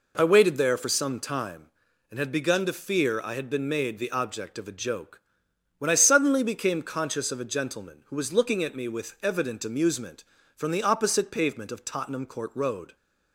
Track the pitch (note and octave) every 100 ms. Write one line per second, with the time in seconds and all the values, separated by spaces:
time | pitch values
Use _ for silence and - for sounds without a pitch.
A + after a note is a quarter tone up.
0 | _ - E3 G#3 F#3 C#3 C3+ B2 B2 -
1 | C#3+ A#2+ - C#3 G#2+ E2 D#2 _ _ _
2 | _ A#2 C#3+ D#3 D3 F3+ F3+ - - F#3+
3 | C3+ A2 G#2+ A#2+ C3+ C#3 C#3 D3+ B2+ G#2+
4 | A#2+ B2+ A#2+ G#2+ F#2 - G2+ G2 B2 G#2+
5 | D2+ - _ _ _ _ _ _ D3 E3
6 | - C#4 C#4+ C4+ A#3 G3+ F#3+ E3+ - D#3+
7 | D#3 D3 B2+ B2+ A#2+ C#3+ C3 - F#2 D2+
8 | _ C#3 C3 F#3 A#3+ G3+ D3+ C3 A#2+ A2+
9 | - - G3 F3+ C3 A2+ A2 B2 E3 B2
10 | G2+ D2+ _ _ _ _ D3+ F3 G3+ A3
11 | G#3+ - G3 - D#3 A2+ G#2 A#2+ - C#3
12 | C3+ C3 C3+ B2 A2+ B2+ C3+ G2 E2 _
13 | _ _ _